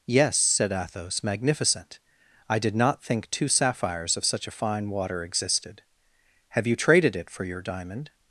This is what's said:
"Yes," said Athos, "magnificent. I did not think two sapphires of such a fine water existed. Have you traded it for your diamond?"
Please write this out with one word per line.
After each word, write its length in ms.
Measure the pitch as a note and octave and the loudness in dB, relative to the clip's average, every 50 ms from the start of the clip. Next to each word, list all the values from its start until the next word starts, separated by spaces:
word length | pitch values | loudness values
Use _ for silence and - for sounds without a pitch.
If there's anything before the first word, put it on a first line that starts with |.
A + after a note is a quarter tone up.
| _ | _
"Yes," 320 | - A#2+ C3 D3+ B2+ - | 4 4 6 6 6 4
said 340 | - - - - - A2 G2 | 2 2 2 2 2 2 0
Athos, 520 | G2 F#2 F2+ - - F#2+ E2+ F2+ - - - | 0 -4 -4 -6 -8 -12 -10 -6 -6 -4 -2
"magnificent. 760 | G#2+ G2+ G2+ B2 C#3+ D3+ - B2+ - - F2 E2+ _ - - _ _ _ _ _ _ _ _ _ - | -2 -4 0 0 0 0 2 2 0 0 0 -4 _ -20 -20 _ _ _ _ _ _ _ _ _ -2
I 100 | A2 A2+ | -2 0
did 160 | A2 A2 G2+ | 2 0 2
not 280 | A2 A#2+ C3+ - - - | 4 4 4 2 -2 -4
think 260 | - B2 A2 - _ | -2 -2 -2 -2 _
two 180 | - - D3+ | -4 -4 0
sapphires 680 | C#3 - - C#3+ B2+ B2 - - F#2 F2 E2+ E2 E2+ - | 2 2 2 2 0 0 -2 -4 -4 -4 -4 -2 -2 -2
of 80 | G2+ - | 0 0
such 220 | - - G#2+ - | -2 -2 -2 -6
a 40 | - | -10
fine 380 | - - A#2 G#2+ G#2 G#2 G#2 G#2 | -6 -4 -2 -2 -2 -2 -2 -2
water 340 | G2+ G2+ F#2 F#2 F#2 F2 E2+ | -2 -2 -2 -2 -4 -4 -6
existed. 600 | F2 - - G2 F#2 - - - F2+ G2 - _ _ _ _ _ _ _ _ _ _ _ _ _ _ | -4 -4 -4 -2 0 -2 -2 -2 -8 -20 -20 _ _ _ _ _ _ _ _ _ _ _ _ _ _
Have 180 | - A#2 G#2 | -4 -2 0
you 80 | A#2 A#2 | 0 0
traded 400 | - - - D#3 F#3 E3 C3 G2 | 2 6 6 6 6 6 4 0
it 140 | F2+ E2 - | -2 -10 -10
for 140 | - - F#2+ | -8 -8 -6
your 180 | F#2 F2+ F#2 | -6 -6 -6
diamond?" 500 | F#2 - F2+ F#2 F2+ F2+ G2 B2 D3+ D3 _ _ _ _ | -8 -8 -8 -8 -10 -10 -10 -10 -12 -12 _ _ _ _